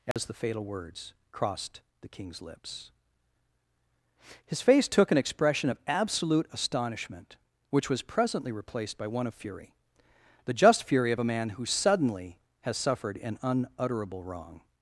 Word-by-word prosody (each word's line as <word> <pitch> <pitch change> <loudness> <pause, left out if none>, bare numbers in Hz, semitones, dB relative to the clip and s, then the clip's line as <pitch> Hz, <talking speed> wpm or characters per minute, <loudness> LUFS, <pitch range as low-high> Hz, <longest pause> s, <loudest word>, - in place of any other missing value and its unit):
As 120 -1 -3
the 110 - -11
fatal 115 -2 -5
words 95 -3 -11 0.2
crossed - - -5 0.2
the - - -16
king's 90 -4 -13
lips, - - -13 1.5
his 160 - -5
face 255 +1 +7
took 200 -2 +5
an - - +6
expression 150 +1 +2
of 120 - -2
absolute 165 -7 +1
astonishment, 120 -3 -4 0.3
which 140 0 +1
was 130 -3 0
presently 225 - -1
replaced 105 -1 -7
by 105 - -7
one 120 +3 -3
of 115 - -8
fury, - - -13 0.7
the 125 - -2
just 225 - +8
fury 125 -5 +2
of 120 - -1
a 120 - -1
man 115 -1 -1
who 115 +4 -9
suddenly 115 - +1 0.2
has - - -4
suffered 100 -3 -2
an 110 0 -8
unutterable 125 -6 -3
wrong. 85 -2 -13
120 Hz, 150 wpm, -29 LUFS, 105-140 Hz, 1.5 s, just